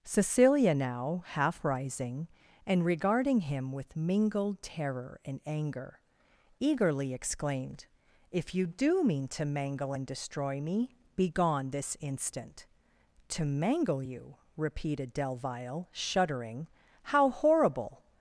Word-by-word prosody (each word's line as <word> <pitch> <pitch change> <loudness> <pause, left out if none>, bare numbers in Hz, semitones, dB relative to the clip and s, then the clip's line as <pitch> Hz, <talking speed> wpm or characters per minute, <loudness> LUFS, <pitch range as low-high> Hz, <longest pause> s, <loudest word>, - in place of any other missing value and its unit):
Cecilia 250 - +6
now, 135 +5 -2
half 150 +3 0
rising, 135 0 -3 0.4
and 185 -2 +3
regarding 210 - +3
him 135 -5 -4
with 135 -1 -10
mingled 200 +4 +1
terror 135 -5 -6
and 135 -2 -8
anger, 150 -4 -6 0.6
eagerly 175 - +2
exclaimed, 135 +1 -4 0.5
"If 180 -1 -3
you 185 0 +1
do 295 - +2
mean 145 - +2
to 155 - -4
mangle 140 -1 -3
and 135 -1 -5
destroy 140 +1 -5
me, 220 - -2 0.2
begone 165 -7 +2
this 140 -1 -3
instant." 135 -4 -6 0.6
"To 160 - -2
mangle 160 - +1
you!" 130 -2 -11 0.2
repeated 150 -4 -4
Delvile, 130 +3 -5
shuddering, 145 - -1 0.4
"how 280 -2 +5
horrible! 305 +4 +3
150 Hz, 110 wpm, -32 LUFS, 135-190 Hz, 0.6 s, Cecilia